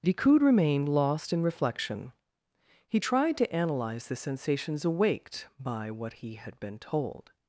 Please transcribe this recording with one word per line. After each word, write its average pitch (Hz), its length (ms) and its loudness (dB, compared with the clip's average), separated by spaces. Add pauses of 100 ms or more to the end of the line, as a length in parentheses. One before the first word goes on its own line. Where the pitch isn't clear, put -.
Decoud 277 380 4
remained 156 480 4
lost 143 420 2
in 170 120 0
reflection. 127 680 -4 (760)
He 220 120 2
tried 285 380 2
to - 200 0
analyze 127 520 -2
the 131 80 -4
sensations 143 720 -4
awaked 170 600 -2 (120)
by 110 320 -6
what 113 220 -8
he 110 220 -12
had 104 220 -14
been 104 200 -10
told. - 540 -6 (160)